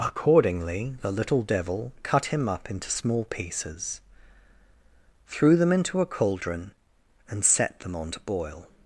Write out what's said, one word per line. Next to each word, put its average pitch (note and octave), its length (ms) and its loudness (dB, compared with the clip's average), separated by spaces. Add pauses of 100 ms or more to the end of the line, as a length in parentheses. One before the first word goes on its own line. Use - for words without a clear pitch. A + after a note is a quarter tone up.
Accordingly G#2+ 960 2
"the G2+ 100 -2
little A2 320 0
devil G2+ 580 -2
cut - 240 0
him C#3+ 240 -2
up F#2 220 -6
into F#2+ 180 -8
small A#2 360 -2
pieces, - 760 -8 (1300)
threw D#3 300 6
them F3 160 4
into F#3 280 0
a F3 60 2
cauldron F#2 640 -2 (580)
and G2+ 160 -4
set - 360 2
them F2+ 160 -8
on D#2+ 160 -6
to - 100 -10
boil. E2 460 -6 (180)